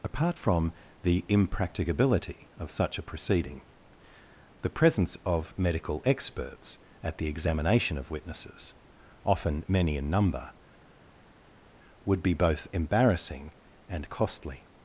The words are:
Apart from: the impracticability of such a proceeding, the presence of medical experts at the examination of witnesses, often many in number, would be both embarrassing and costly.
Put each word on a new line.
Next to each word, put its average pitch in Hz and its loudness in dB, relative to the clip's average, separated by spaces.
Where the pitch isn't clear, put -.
Apart - -2
from: 82 2
the 87 2
impracticability 95 0
of 80 -6
such - -2
a 98 -8
proceeding, 76 -2
the - -4
presence - 4
of 85 -2
medical 80 0
experts - -4
at 85 -4
the 78 -2
examination 78 0
of 69 -8
witnesses, - -8
often 78 0
many 90 2
in 71 -4
number, 87 0
would 98 2
be 90 2
both 82 2
embarrassing 82 0
and 82 -8
costly. - -4